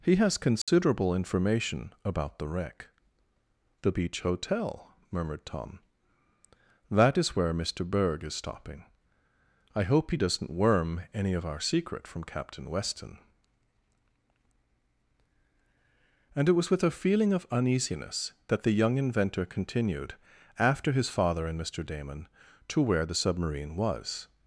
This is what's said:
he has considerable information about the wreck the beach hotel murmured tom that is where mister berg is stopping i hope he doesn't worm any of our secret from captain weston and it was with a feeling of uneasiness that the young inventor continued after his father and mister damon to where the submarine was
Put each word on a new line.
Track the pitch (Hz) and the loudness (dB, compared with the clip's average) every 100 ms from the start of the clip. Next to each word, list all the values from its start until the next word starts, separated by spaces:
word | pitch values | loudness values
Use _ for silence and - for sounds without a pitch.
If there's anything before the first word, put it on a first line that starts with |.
he | - | 4
has | 185 214 - | 4 4 2
considerable | 135 110 - 175 175 110 92 | 0 0 4 4 4 2 2
information | 90 90 95 95 113 - 69 55 - | 2 0 0 2 0 -2 -6 -10 -6
about | 104 85 73 - | -4 -2 -4 -6
the | 76 | -6
wreck | 87 80 - - _ _ _ _ _ _ _ _ _ | -4 -6 -10 -20 _ _ _ _ _ _ _ _ _
the | 101 | 0
beach | 92 85 - | 0 -2 -2
hotel | 90 90 - 214 202 - - _ _ | -2 -2 -2 -2 -2 -8 -18 _ _
murmured | 90 82 76 | -6 -4 -6
tom | - 69 53 95 _ _ _ _ _ _ _ _ _ _ _ | -10 -10 -10 -14 _ _ _ _ _ _ _ _ _ _ _
that | 101 123 175 | 4 6 4
is | 165 | 0
where | - 85 | 0 0
mister | 82 82 - | 0 -2 -4
berg | 87 101 95 76 | -2 2 2 0
is | 80 | -6
stopping | - - - - 71 - _ _ _ _ _ _ _ _ | -8 -10 -12 -14 -16 -20 _ _ _ _ _ _ _ _
i | 107 | -4
hope | 95 147 - | 2 2 2
he | 151 | 0
doesn't | 92 - - | 0 -2 -6
worm | 85 107 98 82 85 87 | 2 4 4 2 -4 -6
any | 107 98 | -4 0
of | 90 | 0
our | 85 73 | -4 -6
secret | - 165 165 - - | -2 -2 -2 -10 -10
from | 85 | -10
captain | 80 - - - 67 | -8 -8 -10 -12 -6
weston | 87 - - - - _ _ _ _ _ _ _ _ _ _ _ _ _ _ _ _ _ _ _ _ _ _ _ _ _ _ _ _ _ _ _ 139 | -4 -4 -8 -14 -18 _ _ _ _ _ _ _ _ _ _ _ _ _ _ _ _ _ _ _ _ _ _ _ _ _ _ _ _ _ _ _ 2
and | 151 | 4
it | 175 | 4
was | 170 | 4
with | 185 | 2
a | 170 - | 2 2
feeling | 185 208 214 | 2 4 4
of | 185 - | 2 0
uneasiness | 120 127 127 - 78 55 - - _ - | 2 4 2 0 -6 -6 -8 -8 _ -2
that | 107 | 0
the | 113 104 | 2 4
young | 110 131 | 4 2
inventor | 135 113 98 - 90 | 0 2 0 0 -4
continued | - 92 123 113 76 69 - _ - - - | -4 -2 0 0 -2 -6 -12 _ -20 -20 2
after | 117 143 - | 2 2 0
his | 131 120 | 0 0
father | - 90 85 80 | 2 2 2 -2
and | 82 | -4
mister | 82 - | -6 -8
damon | 76 76 69 73 - _ - - - | -8 -8 -8 -10 -14 _ -20 -20 -4
to | 160 | 0
where | 127 85 80 | 2 2 2
the | 87 | 0
submarine | 98 87 82 71 73 82 | 0 0 -2 -4 -6 -4
was | 110 64 - - - _ | -2 -4 -8 -12 -14 _